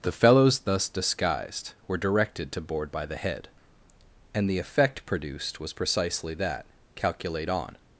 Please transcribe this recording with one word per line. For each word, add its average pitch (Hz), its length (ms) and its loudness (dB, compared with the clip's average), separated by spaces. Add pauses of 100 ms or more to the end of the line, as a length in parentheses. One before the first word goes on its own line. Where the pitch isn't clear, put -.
The 92 80 0
fellows 131 500 8
thus 98 280 0
disguised - 840 -4 (140)
were 92 120 -2
directed 98 540 0
to - 100 -6
board 78 280 -4
by 78 140 -6
the 73 120 -8
head, - 320 -6 (840)
and 104 140 2
the 95 100 0
effect 135 460 0
produced 76 560 -6
was 76 140 -8
precisely 85 600 -2
that 82 320 -4 (280)
calculate 82 560 -4
on. 85 260 -4 (240)